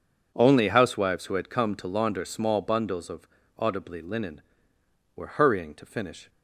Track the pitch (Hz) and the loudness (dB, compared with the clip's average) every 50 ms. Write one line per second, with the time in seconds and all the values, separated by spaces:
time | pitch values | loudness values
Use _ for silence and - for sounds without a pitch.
0 | _ _ _ _ _ _ _ - 120 131 139 127 107 92 101 123 127 117 - - | _ _ _ _ _ _ _ 6 8 8 8 6 4 4 6 4 4 4 2 0
1 | 98 92 90 85 - - 101 92 87 - - 127 117 107 101 - - 90 92 107 | 0 0 0 -4 -4 -4 -4 -4 -4 -4 -4 -2 -2 -2 -4 -6 -8 -4 -2 -2
2 | 113 110 98 92 85 - - - 110 110 110 101 87 - 110 113 113 92 95 87 | -2 0 -2 -4 -8 -8 -6 -4 -2 0 0 -2 0 -2 -2 -2 -2 -4 -6 -8
3 | 85 - 87 80 - _ _ _ _ _ _ - 113 113 98 98 85 - 85 85 | -8 -12 -14 -14 -16 _ _ _ _ _ _ -4 -2 -2 -2 -4 -8 -10 -14 -12
4 | 80 90 107 113 107 87 76 71 _ _ _ _ _ _ _ _ _ _ _ _ | -10 -6 -6 -6 -6 -6 -10 -14 _ _ _ _ _ _ _ _ _ _ _ _
5 | _ _ _ - 85 - - - 147 139 107 92 82 76 73 - - _ - 127 | _ _ _ -14 -14 -10 0 2 2 2 2 0 -4 -10 -16 -18 -20 _ -10 -10
6 | 101 82 80 - - _ _ _ | -10 -10 -12 -16 -20 _ _ _